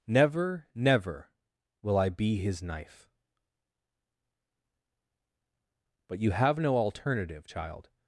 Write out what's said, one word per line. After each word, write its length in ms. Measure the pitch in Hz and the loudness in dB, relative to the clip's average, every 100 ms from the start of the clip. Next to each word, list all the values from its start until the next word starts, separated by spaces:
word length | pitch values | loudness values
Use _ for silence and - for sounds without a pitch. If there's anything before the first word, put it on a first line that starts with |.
| - | 2
Never, 600 | 120 147 160 180 180 - | 4 4 2 -4 -6 -12
never 560 | 117 131 127 92 71 - _ _ _ _ _ | 0 4 4 2 -10 -14 _ _ _ _ _
will 160 | 104 98 | 0 2
I 120 | 95 | 2
be 280 | 90 107 104 | 0 -2 0
his 240 | 98 87 | -2 -6
knife!"" 480 | 87 78 - - _ _ _ _ _ _ _ _ _ _ _ _ _ _ _ _ _ _ _ _ _ _ _ _ _ _ _ _ _ _ _ | -8 -10 -12 -20 _ _ _ _ _ _ _ _ _ _ _ _ _ _ _ _ _ _ _ _ _ _ _ _ _ _ _ _ _ _ _
But 120 | 95 | -2
you 120 | 110 | 0
have 260 | 92 131 151 | 2 2 2
no 160 | 151 | 0
alternative 720 | 127 104 - 143 120 87 76 | 2 0 -4 -4 -4 -4 -10
child. 440 | - 87 80 80 - _ | -12 -10 -10 -12 -18 _